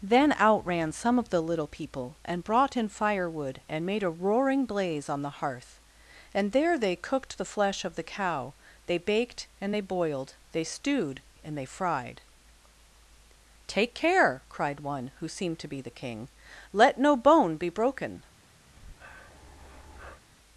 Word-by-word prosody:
Then 255 +9 +6
out 210 -2 +6
ran 170 -3 -1
some 240 +9 +2
of 235 - -4
the 175 -2 +2
little 160 -2 -2
people 140 -3 -10
and 170 0 -4
brought 250 +7 +3
in 230 -3 0
firewood 170 -11 -2
and 155 +3 -4
made 205 +4 -1
a 185 - +1
roaring 240 +11 +2
blaze 185 - -3
on 145 -2 -3
the 145 0 -8
hearth, 130 -5 -7 0.5
and 200 0 0
there 330 +6 +4
they 190 -4 +1
cooked 265 +9 -4
the 195 - -5
flesh 200 0 -1
of 180 - -7
the 165 - -6
cow 165 -7 -4 0.3
they 175 - +1
baked 215 +7 -1
and 200 +1 -2
they 210 - 0
boiled, 165 -9 -3 0.2
they 165 - -1
stewed 160 - -2 0.2
and 150 -1 -9
they 135 - -6
fried. - - -4 1.5
"Take 225 +5 +1
care," 330 - +4
cried 145 0 -4
one, 140 -3 -7
who 165 - -7
seemed 165 0 -5
to - - -10
be 140 -1 -9
the 120 - -13
king, 120 0 -11 0.4
"let 235 +7 +7
no 290 +3 +6
bone 280 - +7
be 175 +2 -2
broken." 245 +9 -2
180 Hz, 160 wpm, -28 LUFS, 155-225 Hz, 1.5 s, let